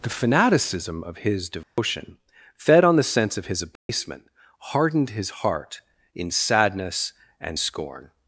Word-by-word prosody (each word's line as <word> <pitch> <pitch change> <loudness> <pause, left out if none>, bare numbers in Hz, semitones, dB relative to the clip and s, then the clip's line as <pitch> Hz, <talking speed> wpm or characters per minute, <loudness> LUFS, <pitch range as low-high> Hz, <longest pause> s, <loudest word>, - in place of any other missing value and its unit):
The - - -5
fanaticism 80 -1 +2
of 85 0 -14
his 100 -4 -2
devotion, 85 -2 -5 0.4
fed 160 +3 +7
on 170 -1 +7
the 145 - +5
sense 110 -5 0
of 100 - -7
his 95 -2 -3
abasement, 85 -1 -7 0.5
hardened 150 -2 +1
his 105 -3 -5
heart - - -4 0.3
in 85 0 -7
sadness 95 -2 +1 0.3
and - - -6
scorn. - - -5
100 Hz, 140 wpm, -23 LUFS, 90-135 Hz, 0.5 s, fed